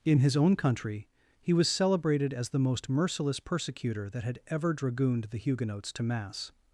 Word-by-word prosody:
In 155 -3 +6
his 140 +2 +5
own 165 +7 +6
country 110 - -2 0.3
he 175 - +1
was 170 -2 +5
celebrated 160 -7 +2
as 120 -3 -4
the 145 - -1
most 130 -3 0
merciless 145 -1 0
persecutor 125 - -4
that 120 +3 -7
had 125 0 -5
ever 165 +1 0
dragooned 130 -4 -1
the 115 - -6
Huguenots 110 -4 -3
to - - -5
mass. 110 -4 -4
135 Hz, 180 wpm, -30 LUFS, 115-155 Hz, 0.3 s, In